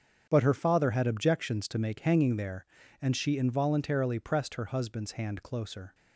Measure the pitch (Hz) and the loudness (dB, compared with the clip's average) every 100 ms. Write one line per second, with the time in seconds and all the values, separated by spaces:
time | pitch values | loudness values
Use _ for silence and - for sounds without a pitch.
0 | _ _ _ 151 131 139 165 170 139 117 | _ _ _ 4 4 2 2 2 2 2
1 | 120 110 160 160 - 110 - 113 110 110 | 0 2 2 0 -2 -4 -2 -2 -2 -2
2 | 160 165 135 110 98 95 - _ - _ | 2 4 4 2 -4 -8 -12 _ -20 _
3 | 135 127 - 143 127 127 143 151 143 139 | -2 0 0 0 0 2 2 0 0 0
4 | 131 117 - 156 135 - 110 131 117 110 | 0 -2 -2 -2 -2 -8 -4 -4 -4 -6
5 | 104 - 110 101 - 120 107 101 95 _ | -8 -6 -6 -6 -6 -8 -6 -10 -14 _
6 | _ | _